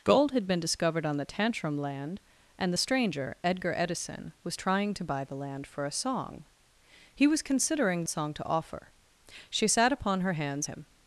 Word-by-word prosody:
Gold 280 +1 +6
had 250 -7 0
been 185 -2 +2
discovered 165 0 +1
on 150 -1 0
the 140 - -3
Tantrum 205 -8 -1
land, 145 +6 -6 0.4
and 185 -1 0
the - - -1
stranger, 180 - +1
Edgar 175 -1 0
Edison, 175 -1 -3
was 175 -1 -4
trying 200 +2 +1
to 185 - -7
buy 140 -4 -3
the 140 - -11
land 140 0 -8
for 145 - -6
a 140 - -4
song. 260 - -3 0.7
He 275 - +6
was 305 0 +4
considering 255 - +2
song 150 -2 -2
to - - -8
offer. 160 0 -3 0.6
She 220 - +2
sat 230 +5 +7
upon 200 -9 0
her 190 +1 +1
hands 145 -2 -2
him. 155 - -12
175 Hz, 185 wpm, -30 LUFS, 150-210 Hz, 0.7 s, sat